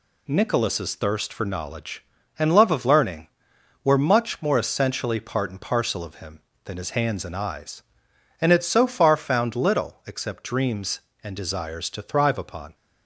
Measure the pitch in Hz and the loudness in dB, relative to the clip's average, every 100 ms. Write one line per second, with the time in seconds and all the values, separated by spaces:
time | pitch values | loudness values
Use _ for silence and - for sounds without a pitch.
0 | _ _ - 151 214 143 107 - 92 - | _ _ -2 0 2 2 0 -2 -6 -2
1 | 104 104 - - 104 92 76 78 - - | -2 -2 -6 -6 -4 -4 -6 -10 -12 -14
2 | _ _ _ - 156 180 214 143 120 147 | _ _ _ -2 4 6 6 2 4 4
3 | 113 80 78 _ _ _ _ _ 135 139 | 4 -4 -14 _ _ _ _ _ 2 4
4 | 147 214 226 - 151 135 - - 135 - | 6 4 2 -6 0 0 0 0 0 0
5 | 120 113 - 110 101 95 - 120 113 92 | -2 -4 -2 -4 -4 -8 -2 0 0 -6
6 | 82 - 78 76 _ _ - 90 87 120 | -8 -12 -16 -18 _ _ -10 -8 -4 -2
7 | 113 101 87 90 101 73 78 - _ _ | -2 -4 -6 -6 -6 -8 -14 -18 _ _
8 | _ _ _ _ 165 175 170 240 254 - | _ _ _ _ 4 4 4 2 2 4
9 | 160 151 - 123 120 120 160 202 80 - | 4 4 2 0 0 0 0 0 -4 -12
10 | - - 110 92 - 123 131 107 98 - | -14 -8 -8 -8 -6 -2 0 -2 -6 -8
11 | _ _ 104 98 90 95 80 82 - - | _ _ -12 -8 -6 -6 -6 -8 -8 -10
12 | - 147 147 127 87 82 76 _ _ _ | -2 0 2 0 -8 -12 -14 _ _ _